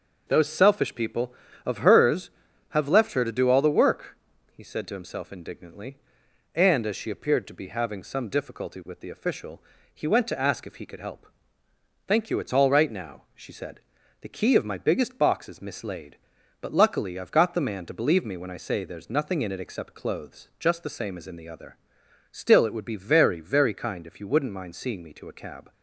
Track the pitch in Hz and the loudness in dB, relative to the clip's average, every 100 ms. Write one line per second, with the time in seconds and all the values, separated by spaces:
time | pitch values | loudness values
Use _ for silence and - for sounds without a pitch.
0 | _ _ _ 143 147 - 196 202 131 - | _ _ _ 2 2 6 6 6 -4 -2
1 | 110 117 123 - - - - 120 143 214 | -4 -2 -4 -8 -20 -8 -6 2 6 8
2 | 123 175 - _ _ _ _ 147 139 190 | 6 2 -6 _ _ _ _ -2 4 4
3 | 214 135 117 113 127 131 147 156 269 - | 4 -2 0 2 4 4 4 4 2 2
4 | - _ _ _ _ - 107 113 101 98 | -10 _ _ _ _ -20 -8 -8 -6 -10
5 | 87 101 87 95 85 87 87 82 113 139 | -8 -10 -10 -10 -10 -12 -14 -12 -14 -14
6 | _ _ _ _ _ 160 190 139 107 95 | _ _ _ _ _ 2 2 2 -2 -4
7 | 113 98 147 139 101 95 92 117 113 104 | -6 -6 0 0 -2 -12 -8 -4 -4 -4
8 | - 135 117 139 - - 92 92 90 87 | -6 -6 -2 -4 -4 -10 -8 -8 -12 -12
9 | 92 82 180 156 80 82 _ _ _ _ | -12 -6 -6 -4 -12 -16 _ _ _ _
10 | 151 220 240 - 135 135 - - 104 - | 0 0 0 -2 0 -2 -8 -12 -12 -8
11 | 101 78 - _ _ _ _ _ _ _ | -10 -10 -20 _ _ _ _ _ _ _
12 | _ 220 226 113 90 131 139 143 156 101 | _ 0 2 -4 0 2 4 4 2 -2
13 | 80 - _ _ - - 90 - _ _ | -10 -14 _ _ -18 -12 -12 -12 _ _
14 | _ _ - - 226 233 107 92 147 196 | _ _ -16 0 4 4 2 0 2 2
15 | - - 143 107 - 87 101 - 110 90 | 0 2 2 2 -6 -12 -10 -8 -8 -8
16 | 73 - _ _ _ _ 117 147 214 160 | -10 -20 _ _ _ _ -4 2 2 2
17 | 101 90 92 151 175 175 131 98 87 95 | -4 -6 0 2 2 2 -2 -4 -8 -4
18 | 123 180 120 90 92 90 - 110 85 85 | 0 0 0 -8 -8 -10 -4 -4 -4 -10
19 | - 127 156 170 107 95 92 - 104 - | -4 -4 -2 -2 -2 -4 -6 -8 -10 -6
20 | 120 90 76 - - _ 165 170 - - | -4 -4 -8 -18 -20 _ -2 -2 -8 -6
21 | 107 90 80 85 82 80 73 - _ _ | -8 -6 -10 -12 -12 -12 -14 -20 _ _
22 | _ _ _ - - 202 113 110 104 107 | _ _ _ -10 6 6 6 -2 -6 -8
23 | 98 160 127 85 80 139 131 98 117 92 | 2 4 4 2 -2 2 2 0 -6 -6
24 | 82 - 101 147 135 98 92 - 131 98 | -10 -12 -2 0 0 -8 -10 -8 -6 -6
25 | 80 - 85 - 95 69 - _ | -10 -14 -14 -12 -12 -12 -18 _